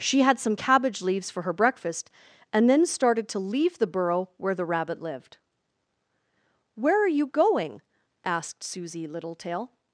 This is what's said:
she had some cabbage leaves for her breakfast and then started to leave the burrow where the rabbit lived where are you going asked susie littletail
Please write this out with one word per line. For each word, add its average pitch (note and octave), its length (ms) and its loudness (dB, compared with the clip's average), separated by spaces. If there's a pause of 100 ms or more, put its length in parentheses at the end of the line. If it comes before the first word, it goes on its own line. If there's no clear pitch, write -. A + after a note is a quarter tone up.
she C4+ 200 2
had C4 180 4
some G#3+ 160 0
cabbage B3+ 480 0
leaves F#3 280 -2
for F3+ 120 -8
her E3+ 120 -4
breakfast G3 560 0 (420)
and A3+ 160 6
then D4 180 6
started A3+ 420 0
to G#3 120 -4
leave C4 380 -2
the A3+ 80 2
burrow F3+ 520 -2
where F#3+ 160 -2
the F3 120 -4
rabbit E3 360 -4
lived D#3 360 -12 (1400)
where D#4+ 300 2
are G4+ 40 2
you D4 180 0
going C4 560 0 (420)
asked E3+ 400 -6
susie E3 420 -10
littletail E3 640 -8 (240)